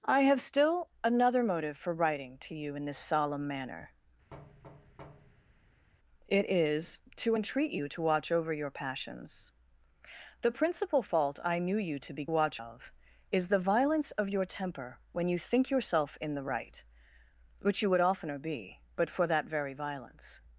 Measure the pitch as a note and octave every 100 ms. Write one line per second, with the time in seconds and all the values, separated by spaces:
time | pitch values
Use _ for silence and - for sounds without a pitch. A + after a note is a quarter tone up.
0 | - C4+ C4+ C4+ - C#4 D4+ F4 E4+ _
1 | A#3 A#3+ B3 B3 A#3 E3+ D3+ D3 F3+ E3
2 | D#3+ D3 C3 C3 - D#3 D3 C#3+ C#3+ C#3
3 | - D#3 D3 C#3+ C#3+ C#3 B2+ E2 - _
4 | _ _ _ - - - - - - -
5 | - - - _ _ _ _ _ _ _
6 | _ _ - G3 - F#3 D3+ D3+ E3 -
7 | - - A#3 A3+ G#3 C4+ D4+ F#3 C#3+ -
8 | D#3+ D#3 - E3+ D#3+ D3+ C#3+ - C#3 C3
9 | - A#2+ - - - _ _ _ _ _
10 | - - - - A#3 A#3 D#4+ E4+ G4 C#4+
11 | G#3 E3 C#3+ C#3+ F3 F3 F3 G#3 F3+ C#3+
12 | - C#3+ D3 D#3+ D#3 - A#2 - - -
13 | - _ _ F#3+ F3+ G3 F3+ G#3+ C#4 D#4
14 | C#4+ - G3 G3 F#3 - F#3+ D#3+ B2 -
15 | - F3 F3 F3 - B3 C4 C4+ - E3
16 | C#3+ - D3+ C#3+ C3+ A#2+ - - - -
17 | - - - _ - - G3+ G3 G3+ F3+
18 | F3+ G3 D#3 C#3+ D#3 C#3 F#2+ - _ -
19 | G3 - E3+ D#3 D3+ D#3 C#3 C3+ D3 C#3+
20 | A#2+ - - - -